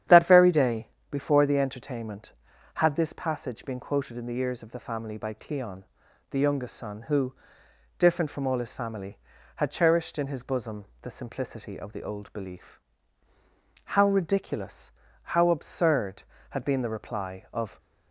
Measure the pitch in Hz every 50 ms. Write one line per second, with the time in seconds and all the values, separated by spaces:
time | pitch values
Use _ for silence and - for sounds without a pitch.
0 | _ - 175 170 156 - 185 180 180 180 160 151 131 123 117 110 110 _ _ _
1 | _ _ - 143 - - 151 143 147 139 143 139 139 135 - 127 - - 127 120
2 | 113 107 104 104 - - _ _ _ _ _ _ _ - _ - 165 156 143 170
3 | 165 151 - - - 165 156 - - 139 113 - - - 127 127 - - 143 143
4 | 135 - 117 120 117 120 120 123 127 127 127 120 - 110 - 120 - - 117 113
5 | 113 110 107 104 104 107 107 _ - - 151 139 123 104 92 95 98 _ _ _
6 | _ _ _ _ _ _ - 139 139 143 143 139 123 117 - - 123 107 104 107
7 | - - 151 143 135 127 _ _ _ - - - - _ _ _ _ _ _ _
8 | 175 175 - - 160 139 - 143 139 135 131 123 120 - - - 120 113 113 104
9 | 95 98 98 _ _ _ - - - - _ - 151 135 - - 175 165 165 170
10 | 160 - - - 139 135 143 127 - - 135 127 117 120 107 104 101 - _ -
11 | - 123 - - 127 117 - - 127 - - 117 - - 98 - - 101 - 98
12 | - 98 107 104 104 - _ 104 98 92 90 87 - - - _ _ _ _ _
13 | _ _ _ _ _ _ _ _ _ _ _ _ _ _ _ - _ - - 202
14 | 202 202 196 196 170 - 196 196 - - 151 113 98 - - - - - _ _
15 | _ _ _ _ _ - - 170 175 175 170 147 - - - - 180 165 151 127
16 | 104 95 95 - - _ - - - - - 139 127 143 139 131 123 113 110 110
17 | - - 117 107 95 92 95 95 - - - 117 113 101 - - _ _ _ _
18 | _ _